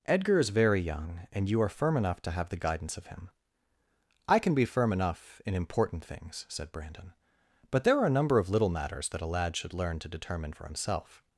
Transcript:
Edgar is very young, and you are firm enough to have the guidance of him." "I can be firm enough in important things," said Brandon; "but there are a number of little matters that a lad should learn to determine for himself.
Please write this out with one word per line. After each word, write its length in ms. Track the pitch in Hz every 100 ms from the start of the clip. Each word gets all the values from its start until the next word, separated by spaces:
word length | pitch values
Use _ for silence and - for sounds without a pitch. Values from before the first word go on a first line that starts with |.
Edgar 340 | - 190 190 190
is 100 | 113
very 320 | 104 110 98
young, 460 | 85 73 82 85 87
and 180 | 101 95
you 120 | 110
are 80 | 104
firm 260 | - 151
enough 260 | 151 95 87
to 80 | -
have 180 | 87 85
the 80 | 90
guidance 400 | 80 80 82 -
of 100 | -
him." 220 | - 92 _ _ _ _ _ _ _ _ _ -
"I 120 | 214
can 160 | 202
be 100 | 139
firm 260 | 117 - 117
enough 500 | 92 92 85 - -
in 80 | -
important 500 | 92 85 - 110 82
things," 420 | - - 82 - -
said 220 | - 73
Brandon; 420 | 80 78 80 90 _ _ _ _ _ -
"but 140 | -
there 160 | 226 285
are 60 |
a 40 | 202
number 300 | 135 147 123
of 100 | 87
little 200 | 107 101
matters 400 | 85 73 76 -
that 120 | 80
a 40 |
lad 300 | 82 87 87
should 180 | 85 82
learn 260 | 90 87 80
to 100 | -
determine 440 | 82 - 85 78
for 140 | -
himself. 580 | 73 76 - 90 - - _